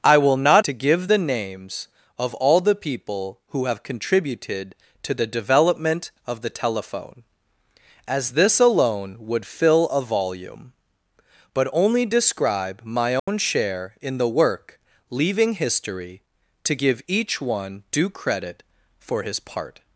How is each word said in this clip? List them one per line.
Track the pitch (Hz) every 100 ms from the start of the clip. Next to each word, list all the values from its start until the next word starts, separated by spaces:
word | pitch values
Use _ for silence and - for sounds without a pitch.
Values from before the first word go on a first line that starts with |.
I | 139 151
will | 139 135
not | 139 185
to | 208
give | 120 139 175 185
the | 208
names | 160 120 98 95 95 - - _ _ -
of | 123
all | - 131 170
the | 185 202
people | 156 123 - 101 95 - _
who | 139
have | 127 113
contributed | - 120 - 190 151 120 - 98 98 - _ _
to | -
the | 123 113
development | 117 101 135 165 165 160 165 - _ -
of | 117
the | 113
telephone | - 120 110 - 95 - - _ _ _ _ _ _ _ _ -
(as | 139 123
this | 131 202 -
alone | 247 196 123 104 98 107
would | 110 117 104
fill | - 160 160 165
a | 139
volume) | 120 107 95 92 90 110 123 _ _ _ _ _ _ _ _
but | - 131
only | 160 202 240
describe | 233 240 - - 131 101 95 98
my | 113 117 120
own | 127 - 208
share | - 135 104 92 95 _
in | 139 131
the | 120
work | 123 143 95 - _ _ _ _
leaving | 127 165 202 226
history | 190 135 - - 92 90 92 _ _ _ _
to | - 135
give | 139 123 -
each | 196 226 -
one | 131 104 98 98 _
due | 143 190
credit | - 139 98 90 87 _ _ _ _
for | - 110
his | 101 98
part. | - - 71 _ _